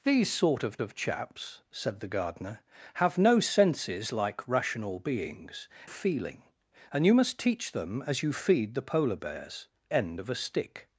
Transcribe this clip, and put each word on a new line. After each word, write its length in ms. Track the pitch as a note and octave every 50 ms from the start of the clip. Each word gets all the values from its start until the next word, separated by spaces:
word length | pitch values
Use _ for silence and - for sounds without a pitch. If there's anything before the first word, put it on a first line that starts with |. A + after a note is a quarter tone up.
| _
"These 300 | C#4 C#4 C4 G3+ - -
sort 300 | - - E3 C#3 A#2+ -
of 160 | A2 - -
of 160 | A#2 G2+ -
chaps," 640 | - - - D#2+ C#2+ C#2 - - - - - - - _ _
said 300 | - - - A#2+ G2+ G2+
the 80 | A2
gardener, 540 | F#2+ G#2 G2 F2+ E2+ E2+ - F#2 F#2+ A#2 - _ _ _ - - - _
"have 240 | - F3+ F3 - F3
no 200 | F#3+ A3+ A#3+ A3+
senses 720 | - - - G#3 G3+ F3+ C#3+ - - - F#2 F#2 A2 -
like 360 | A#2+ A2 G#2 G#2 - - -
rational 500 | - B2 B2+ - - - A#2 G#2+ G2+ F#2
beings, 720 | F2+ - D#3 C3 G#2+ F2 - D2 - - - - - - _ - - -
feeling, 560 | - - - - G3 E3 B2 F2+ D2+ - - _ _ _ _ _ _ _ - - -
and 160 | - C#3+ D#3+
you 80 | F#3+ A#3
must 240 | B3+ B3+ - - -
teach 320 | - B3 A3+ - - -
them 320 | - G#2+ D#2+ E2+ G2+ C3 C#3
as 160 | D3 C#3+ -
you 120 | - D3+
feed 420 | C3 - - - F#3 C3+ G#2+ G#2+ A#2
the 80 | B2+
Polar 320 | G#2 - - D#3+ D3+ A#2+ G2
bears 540 | - - D2+ D2+ C#2+ C#2+ D2+ - - - _ _ _ _ _ D#3
end 260 | C#3 G#2 E2+ E2+
of 100 | F2 G2
a 60 | A#2 B2
stick." 540 | - - - - E3 - - _ - - _ _